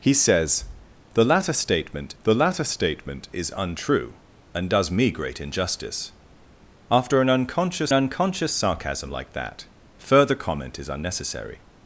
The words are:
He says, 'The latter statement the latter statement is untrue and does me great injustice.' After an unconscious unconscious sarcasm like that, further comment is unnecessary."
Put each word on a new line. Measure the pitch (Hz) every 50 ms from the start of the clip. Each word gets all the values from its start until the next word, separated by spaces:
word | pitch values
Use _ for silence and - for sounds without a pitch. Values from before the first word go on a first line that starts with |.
He | - 139 139
says, | - - 117 95 85 80 80 - - - - - - - - - - _ - -
'The | 117 113
latter | 123 160 190 185 - 151
statement | - - - 98 82 80 - - 73 71 - - - -
the | 110 110
latter | 120 151 180 180 - 151
statement | - - - 104 82 73 - - 71 69 65 - -
is | - 90 85 - -
untrue | - 98 90 85 - - - 143 92 62 58 - - - - - - - - -
and | 87 92
does | 90 104 101 95 80
me | 90 104 131 113
great | - - 76 65 64 -
injustice.' | 73 71 - 92 92 85 - - 60 57 - - - - - - - - - - - - - _ - - - _ - -
After | 120 123 127 - 139 131
an | 131 131
unconscious | 131 127 127 127 - 170 180 180 180 - 156 139 139
unconscious | 135 135 131 - - 185 196 185 - 170 151 -
sarcasm | - - 98 82 - - 69 69 - 71 67
like | 67 65 64 -
that, | - 69 62 52 - - - - - - - - -
further | - - - 135 139 143 135 135
comment | - - 90 78 71 65 64 -
is | - 69 67
unnecessary." | 69 71 76 90 87 - - - - 62 52 53 58 - - - _ - -